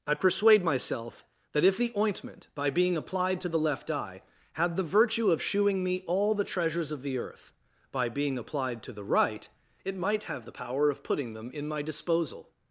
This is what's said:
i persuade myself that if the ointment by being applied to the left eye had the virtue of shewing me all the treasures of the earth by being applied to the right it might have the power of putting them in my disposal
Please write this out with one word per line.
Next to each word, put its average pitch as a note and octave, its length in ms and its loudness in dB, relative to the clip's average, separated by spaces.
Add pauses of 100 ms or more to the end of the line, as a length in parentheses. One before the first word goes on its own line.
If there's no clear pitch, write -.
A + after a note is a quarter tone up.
i D3 60 2
persuade G#3 500 4
myself C3 600 0 (300)
that D3+ 100 4
if F#3+ 140 6
the A#3 180 0
ointment G3+ 600 -2
by C#3+ 140 0
being F3+ 280 2
applied F3+ 440 -2
to F3+ 80 0
the D#3+ 100 0
left D3+ 320 0
eye G#2 320 -6 (300)
had E3 220 0
the F3+ 80 0
virtue G#3 480 4
of D3+ 100 2
shewing G3+ 420 0
me F#3 240 -2
all G3+ 260 2
the G3+ 100 0
treasures E3 480 -2
of C#3 100 -6
the C3+ 160 -2
earth - 360 -8 (380)
by B2 180 0
being C#3 280 -2
applied B2 460 -4
to A#2+ 100 -8
the G2+ 100 -8
right A#2 440 0 (380)
it F#3+ 100 -4
might G3+ 280 -2
have B2 240 -8
the A#2 60 -10
power C3 400 0
of - 140 -4
putting C3+ 300 -2
them A2 180 -8
in D3 160 -6
my D3+ 140 -4
disposal D3 680 -2 (220)